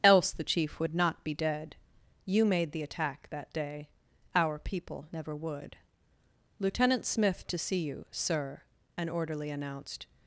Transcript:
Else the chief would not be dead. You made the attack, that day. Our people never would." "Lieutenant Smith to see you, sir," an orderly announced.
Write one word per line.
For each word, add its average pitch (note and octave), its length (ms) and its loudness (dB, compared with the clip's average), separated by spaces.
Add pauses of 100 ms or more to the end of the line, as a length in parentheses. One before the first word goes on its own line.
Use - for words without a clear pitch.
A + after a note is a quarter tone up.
Else G3 280 8
the - 140 -6
chief - 360 -2
would D#3+ 140 0
not F3 300 0
be D#3 100 -2
dead. D#3 420 -2 (500)
You G#3 200 4
made F3 260 2
the D#3 120 -4
attack, C#3+ 460 -4
that D3 240 -8
day. D3 360 -6 (460)
Our D#3+ 240 2
people D3+ 540 -6
never D#3 240 -6
would." D3+ 400 -6 (840)
"Lieutenant B3 460 2
Smith G#3 400 0
to F3 120 -4
see F3+ 260 -2
you, C#3+ 260 -6
sir," C#3+ 520 -4 (340)
an E3+ 120 -4
orderly D3+ 420 -4
announced. C#3+ 580 -8 (180)